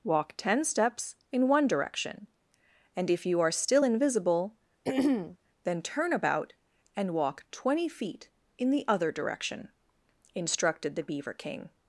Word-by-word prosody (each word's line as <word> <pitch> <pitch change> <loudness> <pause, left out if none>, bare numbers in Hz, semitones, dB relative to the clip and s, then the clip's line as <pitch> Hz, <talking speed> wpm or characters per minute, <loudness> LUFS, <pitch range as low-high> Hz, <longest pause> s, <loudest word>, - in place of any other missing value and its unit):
"Walk 155 -2 +1
ten 215 +10 +2
steps 240 -6 +1 0.2
in 255 -1 +3
one 285 +1 +6
direction 210 -3 -2 0.7
and 180 0 -2
if 175 0 +2
you 175 -1 +2
are 165 -1 +4
still 255 +13 +5
invisible, 220 -7 +2 1.1
then 175 -2 -2
turn 315 - -1
about 485 - +1 0.4
and 195 -4 -2
walk 150 -3 -1
twenty 310 +6 0
feet - - -9 0.3
in 250 +1 +2
the 285 0 +2
other 170 -8 +3
direction," - - -5 0.6
instructed 165 -3 0
the 165 - -3
beaver 145 -1 -7
King. - - -10
200 Hz, 135 wpm, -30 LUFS, 165-260 Hz, 1.1 s, one